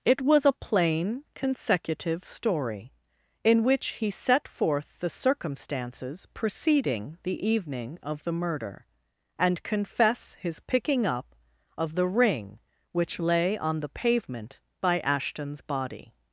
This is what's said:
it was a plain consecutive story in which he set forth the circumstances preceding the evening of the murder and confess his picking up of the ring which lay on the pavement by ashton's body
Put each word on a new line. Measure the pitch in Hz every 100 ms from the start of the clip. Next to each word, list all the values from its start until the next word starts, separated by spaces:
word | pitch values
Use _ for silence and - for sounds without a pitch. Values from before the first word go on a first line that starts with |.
it | - 254
was | 269 302
a | 285
plain | - - 202 170 160 185 247 -
consecutive | - 262 262 - 180 - 156 170 170
story | - - 233 165 127 104 113 _ _ _ _ _
in | 220 226
which | 226 269 - -
he | 214
set | - - 262 -
forth | - 190 143 - _
the | 175
circumstances | - 262 285 151 139 - 135 123 - 127 170 -
preceding | - 214 - - 302 196 110 117 160
the | 180 185
evening | 220 220 165 131 120 170
of | 143 147
the | -
murder | 170 175 151 104 - _ _ _ _ _ -
and | 180 180
confess | - 208 202 - 220 240 - -
his | 175 160
picking | - 254 - 262
up | 202 123 - _ _ _ _ -
of | 160
the | 165 180
ring | 202 240 135 98 104 _ _ _
which | 175 170 -
lay | 170 170 175 214
on | 160 160
the | 147
pavement | - 240 240 - 120 110 - _ _
by | 185 175
ashton's | - 143 - - 143 147
body | - 139 131 104 - _ _